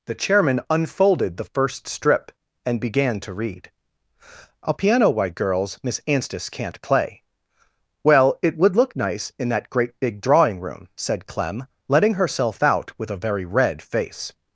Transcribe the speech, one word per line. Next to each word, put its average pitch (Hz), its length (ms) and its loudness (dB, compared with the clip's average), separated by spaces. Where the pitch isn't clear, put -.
The 113 80 -6
chairman 165 520 2
unfolded 160 680 0
the 110 60 -8
first - 440 -4
strip, - 440 0
and 117 160 -2
began 120 380 -2
to 95 140 -10
read. 95 360 -8
"A 156 100 -4
piano 214 380 2
white, 98 240 -2
girls, 98 480 -2
Miss 123 240 -6
Anstice 131 420 -2
can't - 320 -10
play." - 400 -2
"Well, 139 380 6
it 165 160 0
would 180 180 2
look 254 200 2
nice 101 420 -4
in 123 120 -2
that 110 200 -2
great 123 300 -2
big 113 200 -2
drawing 127 400 2
room," 87 360 -10
said - 320 -4
Clem, 98 400 -6
letting 180 280 2
herself 147 480 -2
out 120 340 0
with 107 140 -6
a 101 40 -2
very 98 300 -4
red 92 380 0
face. - 500 -6